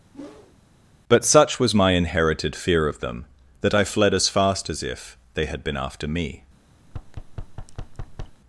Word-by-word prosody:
But 120 Hz, 0 st, +5 dB
such 150 Hz, +4 st, +6 dB
was 120 Hz, -4 st, +2 dB
my 95 Hz, -3 st, +4 dB
inherited 85 Hz, -3 st, -1 dB
fear 85 Hz, -4 st, 0 dB
of 75 Hz, -, -6 dB
them -, -, -9 dB, 0.3 s
that 100 Hz, -, -1 dB
I 105 Hz, -1 st, +4 dB
fled 100 Hz, +1 st, +1 dB
as 95 Hz, -, +3 dB
fast 95 Hz, -2 st, 0 dB
as 80 Hz, -, -6 dB
if -, -, -11 dB, 0.2 s
they -, -, -3 dB
had -, -, -10 dB
been 75 Hz, -3 st, -6 dB
after 65 Hz, +3 st, -8 dB
me. 80 Hz, -1 st, -7 dB
90 Hz, 140 wpm, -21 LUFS, 80-100 Hz, 0.3 s, such